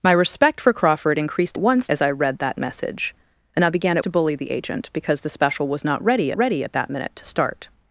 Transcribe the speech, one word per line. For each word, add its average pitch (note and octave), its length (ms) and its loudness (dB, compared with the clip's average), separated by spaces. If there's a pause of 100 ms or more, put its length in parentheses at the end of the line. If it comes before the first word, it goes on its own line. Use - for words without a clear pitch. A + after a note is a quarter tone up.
My F#3 100 6
respect - 460 4
for A#3+ 140 4
Crawford D#3 460 2
increased D3+ 400 -2
once B3 300 2
as D3 140 0
I C#3+ 100 2
read C#3 280 -2
that C3+ 180 -2
message, - 580 -6 (400)
and F3 80 2
I E3+ 60 4
began F3 280 0
at - 80 0
to G3 100 -4
bully D#3+ 240 0
the C#3 160 -10
agent - 440 -6
because D#3 260 -2
the - 80 -8
special C#3+ 400 -2
was C#3+ 160 -4
not D3 180 -2
ready G#3 320 0
ready G#3+ 300 -2
at - 80 -8
that - 180 -2
minute - 280 -8
to - 80 -18
start. - 420 -4 (220)